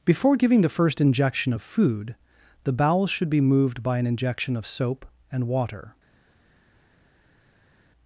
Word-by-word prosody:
Before 225 - +4
giving 245 -3 +4
the 160 - +3
first 165 -4 0
injection 135 -2 +2
of 115 - -5
food 115 - -2 0.5
the 135 - -1
bowels 165 +8 +2
should 180 - -2
be 150 -1 +2
moved 135 -2 +2
by 125 0 -2
an 120 - -1
injection 120 +1 -3
of 110 -4 -8
soap 130 0 -4 0.3
and 125 -2 -4
water. 120 -5 -5
130 Hz, 140 wpm, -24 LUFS, 120-160 Hz, 0.5 s, Before